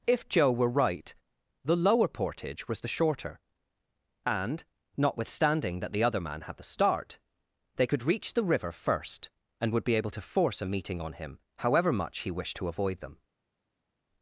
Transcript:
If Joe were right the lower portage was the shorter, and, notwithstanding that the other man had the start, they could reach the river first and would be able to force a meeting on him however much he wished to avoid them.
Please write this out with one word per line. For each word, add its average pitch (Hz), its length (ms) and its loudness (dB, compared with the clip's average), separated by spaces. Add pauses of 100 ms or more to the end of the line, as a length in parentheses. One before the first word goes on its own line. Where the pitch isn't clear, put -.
If 240 200 2
Joe 147 240 6
were 120 180 4
right 120 440 0 (500)
the 165 140 4
lower 196 300 4
portage 76 600 -4
was 117 120 -2
the - 80 -6
shorter, 151 520 -2 (840)
and, 113 380 -2 (340)
notwithstanding 139 840 0
that 90 120 -6
the 107 120 0
other 110 160 2
man 80 220 -6
had - 160 -12
the - 60 -10
start, - 560 -2 (560)
they 131 100 2
could 123 220 0
reach 190 300 0
the 226 100 2
river 123 260 0
first - 580 -2 (300)
and 113 140 0
would 113 100 2
be 117 120 2
able 107 160 0
to 104 100 -8
force 165 400 0
a 95 100 -2
meeting 92 300 -4
on 80 120 -6
him 71 260 -10 (180)
however 156 340 2
much 98 280 -2
he 95 120 -4
wished 85 240 -4
to 90 140 -4
avoid 95 320 -2
them. 73 180 -14 (1040)